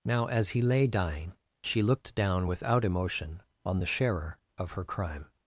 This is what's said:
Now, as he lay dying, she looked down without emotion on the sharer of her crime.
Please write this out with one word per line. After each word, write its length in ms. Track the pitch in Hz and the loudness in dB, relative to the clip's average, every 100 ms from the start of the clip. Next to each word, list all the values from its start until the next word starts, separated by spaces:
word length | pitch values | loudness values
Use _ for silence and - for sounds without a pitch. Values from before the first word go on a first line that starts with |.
Now, 220 | 113 120 117 | 0 0 2
as 220 | 120 104 | 2 2
he 120 | 123 | 2
lay 260 | 120 131 135 | 2 4 2
dying, 460 | 107 87 76 82 - _ _ | 2 0 -2 -8 -14 _ _
she 180 | - 113 | -2 2
looked 340 | 104 135 - | 2 2 -2
down 340 | - 98 92 90 | 0 2 2 0
without 380 | 90 - 120 | -2 0 2
emotion 560 | 107 90 90 - 80 82 _ _ | 2 0 0 -4 -6 -10 _ _
on 140 | 92 92 | -2 0
the 80 | 87 | 0
sharer 520 | - 127 90 80 - _ - | 0 0 0 -4 -12 _ -8
of 140 | 90 | -6
her 120 | - | -6
crime. 440 | 87 - 87 76 78 _ | -6 -4 -4 -4 -12 _